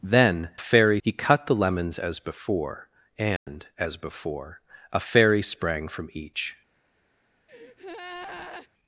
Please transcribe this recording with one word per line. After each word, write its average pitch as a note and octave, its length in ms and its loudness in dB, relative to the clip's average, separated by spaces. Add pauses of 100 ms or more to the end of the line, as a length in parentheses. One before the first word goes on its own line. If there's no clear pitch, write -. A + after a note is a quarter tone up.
Then, F#2+ 560 4
fairy, G#2+ 440 4
he A2+ 100 0
cut - 340 2
the C3 100 2
lemons F2+ 420 0
as F2 220 -4
before, - 680 -6 (300)
and, F#2 480 -6 (120)
as E2 180 -4
before, D#2 680 -12 (300)
a - 80 0
fairy G#2+ 420 4
sprang D#2 460 -4
from D#2+ 260 -12
each. - 420 -10 (2250)